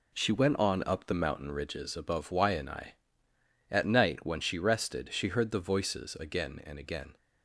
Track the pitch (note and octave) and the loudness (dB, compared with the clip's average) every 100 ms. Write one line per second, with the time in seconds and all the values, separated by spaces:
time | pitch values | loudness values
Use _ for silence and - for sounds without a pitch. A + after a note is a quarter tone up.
0 | _ - - G#2+ C#3 D3 G#2 F#2 - F#2 | _ -4 0 4 4 6 4 4 0 -2
1 | - F2+ D#2 - C#2 C#2+ D2 D2+ - E2+ | 0 0 0 0 -4 -4 -4 -6 -6 -8
2 | D#2 E2 - F2+ G2+ E2+ C2+ - - - | -2 -4 0 2 4 2 -4 -8 -10 -18
3 | _ _ _ _ _ _ _ G2 E2+ A#2+ | _ _ _ _ _ _ _ 0 4 6
4 | G2 C#2 - D#2+ - F2 G2 A2+ - C2+ | 4 2 -4 -2 -2 0 2 2 0 -6
5 | C2 - G2+ A2 A2+ G#2+ F2 G2 F#2+ - | -6 -4 0 0 0 -2 0 0 0 -6
6 | - - D#2+ F2+ D2 C#2+ - C#2+ C#2+ D#2+ | -8 -10 -4 -4 -4 -8 -12 -12 -8 -8
7 | C#2+ - _ _ | -8 -18 _ _